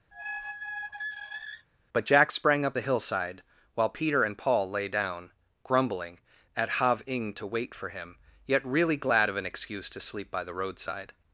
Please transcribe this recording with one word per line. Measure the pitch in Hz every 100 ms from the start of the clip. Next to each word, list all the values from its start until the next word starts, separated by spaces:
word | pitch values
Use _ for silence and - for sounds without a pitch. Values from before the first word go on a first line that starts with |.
| _ 807 831 831 831 831 831 831 855 831 831 831 831 855 - - _ _ _
But | 117
Jack | - 143 147
sprang | - 151 143
up | 139
the | 123
hillside, | 113 123 - 98 90 92 _ _ _
while | - 113
Peter | - 156 143
and | 110 104
Paul | 139 117 95
lay | 101 101
down, | 104 98 87 90 _ _ _
grumbling | - 127 131 92 85 87 _ _ _ -
at | 113 -
hav | 127 117 -
ing | 127 110
to | 101 104
wait | 113 120
for | - 95
him, | 92 87 - - -
yet | - 135
really | 131 143 170 151
glad | 127 113 104
of | 98
an |
excuse | 92 - - 104 -
to | 98
sleep | - 107 95
by | 92
the | 87
roadside. | 87 95 90 - 98 98 - _